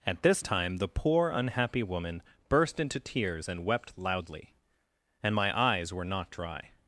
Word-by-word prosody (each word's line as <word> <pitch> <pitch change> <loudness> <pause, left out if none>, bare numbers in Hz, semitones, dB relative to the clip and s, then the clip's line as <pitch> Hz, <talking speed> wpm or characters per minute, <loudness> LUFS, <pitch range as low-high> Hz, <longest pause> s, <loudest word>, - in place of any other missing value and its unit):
At - - -2
this 185 +3 +6
time 90 - 0
the 100 - -1
poor 165 - +3
unhappy 125 -2 0
woman 85 -3 -5 0.3
burst 155 +4 +4
into 140 -3 -1
tears 95 - -3
and 85 -1 -6
wept 115 +3 -1
loudly; 90 -4 -5 0.7
and 105 0 +2
my 100 0 +2
eyes 105 -9 +3
were 90 0 -5
not 95 -1 -4
dry. 85 -1 -9
100 Hz, 165 wpm, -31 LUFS, 90-125 Hz, 0.7 s, this